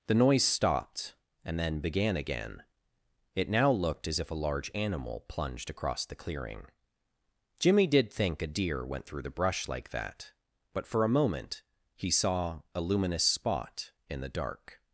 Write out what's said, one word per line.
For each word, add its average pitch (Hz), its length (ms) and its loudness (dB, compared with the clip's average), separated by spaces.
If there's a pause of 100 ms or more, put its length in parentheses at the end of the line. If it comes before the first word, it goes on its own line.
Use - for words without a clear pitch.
The 113 60 2
noise 123 300 6
stopped - 720 0 (300)
and 82 140 -2
then 80 200 0
began 90 380 0
again. 58 460 -6 (720)
It 92 140 0
now 120 220 4
looked 87 360 0
as 80 120 -2
if 82 100 -4
a 80 60 -4
large 73 380 -2
animal 73 540 -4
plunged 67 420 -6
across - 360 -4
the - 100 -12
clearing. 57 500 -8 (960)
Jimmy 190 280 6
did 135 240 4
think 90 300 0
a 80 60 -2
deer 73 380 0
went 67 200 -6
through 71 160 -8
the 65 80 -6
brush - 380 -2
like 64 220 -8
that, - 420 -8 (420)
but - 140 -4
for 110 160 0
a 110 60 2
moment 113 520 0 (340)
he 92 140 -4
saw 87 520 0 (120)
a 90 80 -2
luminous 90 420 2
spot - 680 -2 (180)
in 69 120 -6
the 67 80 -6
dark. - 520 -8 (120)